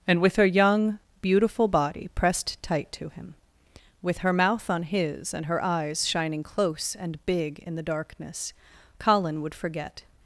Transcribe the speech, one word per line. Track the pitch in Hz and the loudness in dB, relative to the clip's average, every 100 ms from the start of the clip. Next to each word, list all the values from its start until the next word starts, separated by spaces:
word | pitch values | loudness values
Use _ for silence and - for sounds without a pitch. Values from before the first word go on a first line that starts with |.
| - | 2
And | 175 | 4
with | 185 | 4
her | - | 6
young, | 196 185 196 208 214 208 _ _ | 4 6 4 4 2 -2 _ _
beautiful | 190 190 220 - 220 | 2 4 4 2 2
body | 170 147 - - | 2 0 -4 -8
pressed | - 180 180 - - | 0 0 0 -6 -10
tight | - 160 - | -4 -4 -4
to | - 156 | -12 -12
him, | 170 175 - _ _ _ - _ _ | -12 -18 -18 _ _ _ -20 _ _
with | 175 170 | -4 0
her | 185 | 2
mouth | 180 185 226 - | 4 4 2 -2
on | 170 | -2
his | 160 196 156 139 - | -2 -2 -2 -4 -8
and | 165 | -8
her | 156 170 | -4 -2
eyes | 185 170 151 156 - | 0 -2 -2 -2 -2
shining | 175 160 151 | -2 -2 -4
close | 151 - 190 156 - - | -6 0 0 0 -8 -6
and | 180 147 | -8 -6
big | - 180 151 143 | -2 -2 -2 -8
in | - | -10
the | 165 | -8
darkness, | 160 156 156 - 156 - - - _ - - _ | -4 -6 -6 -14 -14 -10 -12 -12 _ -20 -20 _
Colin | - 208 170 151 | 2 4 2 -4
would | 151 | -6
forget. | - 175 160 147 - _ _ | -6 -6 -6 -10 -14 _ _